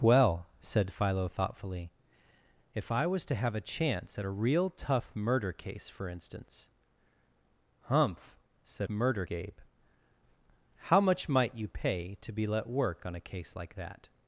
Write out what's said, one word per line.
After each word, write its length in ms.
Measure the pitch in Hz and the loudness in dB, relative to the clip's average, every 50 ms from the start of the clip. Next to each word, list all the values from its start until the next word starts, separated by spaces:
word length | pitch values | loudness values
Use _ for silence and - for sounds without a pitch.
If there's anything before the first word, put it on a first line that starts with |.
"Well," 460 | 123 113 120 135 127 98 85 85 - _ - - | 8 8 8 8 8 6 4 0 -6 _ -18 -10
said 300 | - - - 110 98 98 | -6 0 2 2 2 2
Philo 360 | - - 104 98 95 95 92 | 0 0 2 2 4 2 0
thoughtfully, 640 | 90 - - 95 - - - - 95 92 87 85 85 _ _ _ _ _ _ _ _ _ _ _ _ _ _ _ _ _ | -2 0 -2 -2 -2 -2 -8 -8 -6 -6 -6 -8 -10 _ _ _ _ _ _ _ _ _ _ _ _ _ _ _ _ _
"if 180 | 113 - - | -8 -4 0
I 140 | 120 120 147 | 0 0 0
was 180 | 175 190 180 - | 0 0 -2 0
to 100 | - 139 | -2 -2
have 180 | 98 120 120 104 | 0 0 0 0
a 80 | 110 | -2
chance 560 | - - - - 165 151 110 87 - - - | -6 -6 -4 0 0 0 0 -2 -4 -8 -6
at 80 | - 101 | -4 -4
a 60 | 98 | -2
real 400 | 98 101 110 123 143 170 185 190 | 0 0 2 2 4 2 2 0
tough 440 | - - - - 139 120 - - - | -4 -6 -2 0 0 0 0 -4 -6
murder 380 | 104 104 113 127 127 107 95 | -2 0 2 2 2 0 -2
case, 380 | 85 - - 98 - 101 - - | -4 -4 -8 -10 -8 -8 -10 -12
for 180 | - - 98 | -10 -8 -8
instance." 640 | 90 90 87 - - - - - _ - - - - _ _ _ _ _ _ _ _ _ _ _ _ _ _ _ _ _ _ _ _ _ _ | -6 -6 -8 -10 -12 -12 -12 -12 _ -14 -14 -16 -16 _ _ _ _ _ _ _ _ _ _ _ _ _ _ _ _ _ _ _ _ _ _
"Humph!" 520 | _ - 123 147 147 107 87 - - - - _ _ _ _ _ _ | _ 0 4 4 4 2 0 -8 -14 -20 -20 _ _ _ _ _ _
said 260 | - - - 104 | -14 -6 -6 -4
murder 380 | - 104 104 117 131 123 104 90 | -2 0 0 0 0 0 0 -2
Gabe. 340 | - 95 85 90 95 - - - - _ _ _ _ _ _ _ _ _ _ _ _ _ _ _ _ _ _ _ _ _ - - - | -4 -4 -6 -6 -8 -12 -16 -20 -20 _ _ _ _ _ _ _ _ _ _ _ _ _ _ _ _ _ _ _ _ _ -20 0 4
"How 100 | 165 196 | 4 6
much 300 | 202 190 185 - - - | 6 4 2 0 0 2
might 240 | 139 131 123 113 - | 2 2 2 2 -2
you 140 | 117 107 | -6 -6
pay 480 | 101 - - - 139 98 90 87 92 98 - | -6 -6 -2 -2 -2 -2 -2 -4 -8 -10 -10
to 100 | - - | -10 -6
be 160 | 104 107 107 | -2 -2 0
let 180 | 104 107 110 - | 0 0 -2 -2
work 400 | 113 117 139 131 95 85 - - | -2 -2 0 0 0 -2 -4 -8
on 80 | 90 85 | -8 -8
a 80 | 87 | -8
case 340 | - - - 92 85 - - | -8 -8 -8 -8 -8 -8 -10
like 200 | 90 85 - - | -10 -12 -10 -10
that?" 340 | 98 87 85 95 - - - _ _ _ | -10 -10 -10 -12 -14 -20 -20 _ _ _